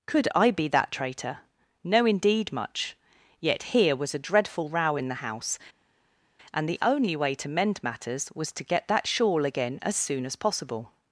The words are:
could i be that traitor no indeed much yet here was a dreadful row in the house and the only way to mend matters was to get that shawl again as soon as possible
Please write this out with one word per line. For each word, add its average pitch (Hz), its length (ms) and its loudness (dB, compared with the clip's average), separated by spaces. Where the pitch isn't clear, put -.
could 294 300 2
i 214 160 6
be 165 180 -2
that 139 220 4
traitor 127 480 -6
no 220 220 4
indeed 208 460 4
much - 460 -6
yet - 240 0
here 175 320 4
was 139 180 -4
a 147 60 -4
dreadful 180 500 0
row 160 260 2
in 131 120 -2
the 127 80 -4
house 113 440 -6
and 156 140 -2
the 165 140 -2
only 240 340 2
way 143 200 0
to - 120 -10
mend 185 360 0
matters 120 500 -6
was 160 200 -6
to 139 100 -10
get - 240 -2
that - 180 0
shawl 180 380 2
again 135 380 -2
as 208 140 -2
soon 131 300 -2
as 135 100 -6
possible 120 560 -4